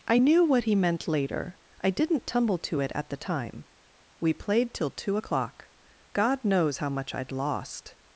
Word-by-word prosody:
"I 230 Hz, -, +5 dB
knew 305 Hz, +8 st, +7 dB
what 260 Hz, -7 st, +4 dB
he 215 Hz, -2 st, +3 dB
meant 175 Hz, -4 st, +1 dB
later. 155 Hz, +4 st, -2 dB, 0.2 s
I 190 Hz, -, +4 dB
didn't 310 Hz, -, 0 dB
tumble 230 Hz, -6 st, +1 dB
to 155 Hz, -3 st, -2 dB
it 135 Hz, -1 st, -1 dB
at 150 Hz, 0 st, -4 dB
the 140 Hz, -, -5 dB
time. 140 Hz, -, -5 dB, 0.6 s
We 165 Hz, -1 st, +3 dB
played 235 Hz, +8 st, 0 dB
till 145 Hz, -5 st, -2 dB
two 200 Hz, 0 st, -3 dB
o'clock. 215 Hz, -, -3 dB, 0.4 s
God 250 Hz, +6 st, +2 dB
knows 180 Hz, -9 st, +2 dB
how 145 Hz, -, -2 dB
much 135 Hz, -1 st, -4 dB
I'd 130 Hz, 0 st, -6 dB
lost! 135 Hz, +2 st, -5 dB
185 Hz, 185 wpm, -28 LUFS, 145-235 Hz, 0.6 s, knew